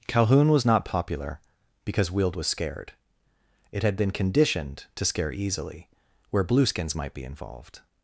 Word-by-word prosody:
Calhoun 125 +5 +5
was 145 -5 +4
not 110 -3 +4
popular 85 -2 -5 0.5
because 95 -4 -1
Weald 95 -2 0
was - - -5
scared. - - -4 0.8
It 100 - -5
had 105 -3 +2
been 100 -1 0
conditioned 95 - 0
to - - -4
scare - - 0
easily, 100 -1 -6 0.4
where 100 -2 +1
blueskins 90 - +1
might 70 -3 -7
be 65 - -11
involved. 65 -2 -14
100 Hz, 150 wpm, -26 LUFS, 85-115 Hz, 0.8 s, Calhoun